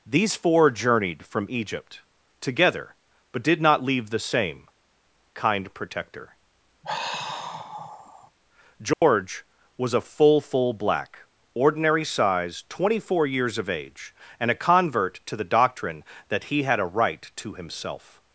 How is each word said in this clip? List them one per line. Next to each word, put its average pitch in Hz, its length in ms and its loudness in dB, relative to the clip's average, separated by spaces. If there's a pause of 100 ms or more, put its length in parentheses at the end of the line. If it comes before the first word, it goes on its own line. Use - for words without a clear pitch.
These 170 300 2
four 165 360 4
journeyed 101 560 0
from 104 220 -4
"Egypt" 113 500 -8 (400)
together 127 560 0 (380)
but 123 80 -4
did 156 180 2
not 151 240 4
leave 127 260 -2
the 110 100 -2
same 85 460 -2 (680)
"kind 101 400 -2
protector." - 640 -12 (2500)
George 110 640 2 (320)
was 123 160 -2
a 113 80 2
full 151 400 4
full 123 320 -2
black, 92 460 -4 (340)
ordinary 151 500 2
size, 90 640 0
twenty 214 320 0
four 165 260 0
years 123 320 -2
of 98 120 -6
age, 76 440 -8 (240)
and 117 120 0
a - 40 0
convert 143 680 2
to - 120 -8
the 101 140 -6
doctrine 107 540 0 (240)
that 101 160 -2
he 147 200 -2
had 131 140 0
a 92 140 -2
right 95 440 -2
to - 180 -12
himself. - 680 -12 (140)